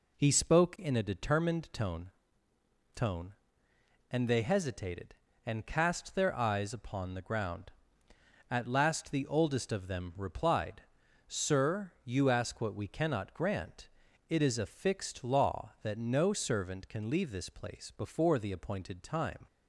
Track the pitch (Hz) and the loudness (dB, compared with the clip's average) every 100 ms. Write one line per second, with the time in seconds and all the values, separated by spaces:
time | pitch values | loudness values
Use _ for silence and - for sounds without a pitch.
0 | _ _ 147 135 - 165 175 - 156 120 | _ _ 4 4 6 6 6 2 0 0
1 | 101 95 - 156 170 165 151 - 101 82 | 0 -4 2 2 2 0 -4 -4 -2 -4
2 | 90 _ _ _ _ _ _ _ _ - | -10 _ _ _ _ _ _ _ _ -4
3 | 117 87 90 - _ _ _ _ _ _ | -2 -2 -8 -16 _ _ _ _ _ _
4 | _ 123 120 117 110 196 151 - 95 87 | _ -2 2 2 4 0 0 -6 -6 -8
5 | - - _ _ - 110 - - 170 175 | -12 -20 _ _ -6 -6 -2 0 0 -2
6 | - - 190 123 113 101 101 - - 101 | -6 0 0 2 2 2 -2 -6 -8 -6
7 | 92 92 - 110 95 87 - - _ _ | -4 -6 -4 -2 -2 -6 -10 -20 _ _
8 | _ - _ _ _ 123 117 131 151 156 | _ -20 _ _ _ -4 0 2 4 0
9 | - 143 143 147 165 139 - 107 92 92 | -4 -4 0 2 2 0 -2 -4 -2 -4
10 | 90 82 95 - 165 131 85 - - _ | -4 -6 -8 -2 0 2 -2 -10 -20 _
11 | _ _ _ - - 143 139 196 190 _ | _ _ _ -6 2 4 4 0 -6 _
12 | 123 127 139 120 117 - 113 98 101 - | -2 2 4 4 0 -4 -4 -4 -8 -2
13 | 160 117 95 - 175 160 - - - - | -2 -2 -4 -4 -2 -2 -6 -12 -20 -20
14 | _ _ _ 160 143 117 98 - 190 190 | _ _ _ 2 2 2 -4 -2 -2 -2
15 | - - 120 135 110 - - _ 110 107 | -8 -8 0 2 2 0 -10 _ -6 -4
16 | 117 131 185 208 - 110 90 92 - 110 | 0 2 2 0 0 0 -2 -8 -8 -6
17 | 110 160 175 95 - - - - - - | -2 -2 -2 -6 -8 -12 -12 -12 -16 -10
18 | 107 - 170 139 101 92 - 98 90 90 | -8 2 4 4 0 -6 -6 -6 -6 -12
19 | - 160 120 - - _ | -6 -4 -4 -6 -18 _